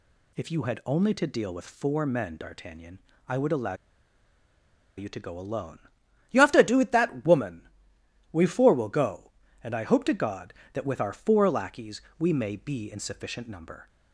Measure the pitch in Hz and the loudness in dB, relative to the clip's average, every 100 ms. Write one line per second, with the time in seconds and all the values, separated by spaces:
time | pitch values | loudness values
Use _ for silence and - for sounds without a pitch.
0 | _ _ _ - - 160 120 113 - 151 | _ _ _ -10 -4 -4 -2 -4 -2 2
1 | 208 208 151 120 101 87 - - 143 151 | 2 0 -4 -4 -6 -8 -12 -4 -2 0
2 | 147 123 98 80 82 82 87 82 85 92 | -2 -2 -4 -8 -12 -14 -16 -16 -18 -20
3 | _ _ - 131 147 156 110 92 _ _ | _ _ -6 -2 0 -2 -2 -6 _ _
4 | _ _ _ _ _ _ _ _ _ - | _ _ _ _ _ _ _ _ _ -14
5 | 98 120 98 87 95 110 82 - _ _ | -12 -10 -10 -10 -6 -6 -8 -16 _ _
6 | _ _ _ 240 285 330 196 262 247 233 | _ _ _ 4 8 8 6 4 4 2
7 | 135 127 151 160 98 82 - _ _ _ | 0 -2 4 4 4 -10 -20 _ _ _
8 | _ _ _ 156 175 - 254 143 107 151 | _ _ _ 2 2 6 6 6 0 0
9 | 123 87 _ _ _ _ 117 113 110 269 | 0 -4 _ _ _ _ -8 -6 2 2
10 | 330 220 117 92 90 - - 139 135 123 | 2 -2 -2 -4 -14 -20 -10 -6 -4 -4
11 | 104 - - 214 196 123 95 - 107 104 | -4 -4 2 4 4 2 -4 -10 -14 -14
12 | - _ 165 151 104 104 - 131 104 104 | -18 _ 0 2 -2 -4 -6 -6 -6 -10
13 | - - 110 - 120 92 82 78 - _ | -10 -10 -10 -10 -10 -14 -14 -18 -18 _
14 | _ | _